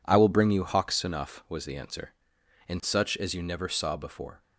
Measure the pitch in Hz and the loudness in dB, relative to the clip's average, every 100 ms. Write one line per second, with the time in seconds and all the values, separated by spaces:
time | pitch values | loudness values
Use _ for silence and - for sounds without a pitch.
0 | - 104 107 92 107 98 90 95 - - | 6 6 8 6 4 2 2 0 0 -4
1 | 90 78 71 - _ 80 73 69 - - | -4 -6 -8 -12 _ -10 -8 -10 -10 -12
2 | - _ _ _ _ _ - 87 - 104 | -14 _ _ _ _ _ -8 -6 0 0
3 | 104 - 92 90 87 85 92 - 80 76 | 0 -2 -4 -4 -6 -6 -4 -4 -4 -6
4 | 73 - 64 - _ | -10 -10 -12 -14 _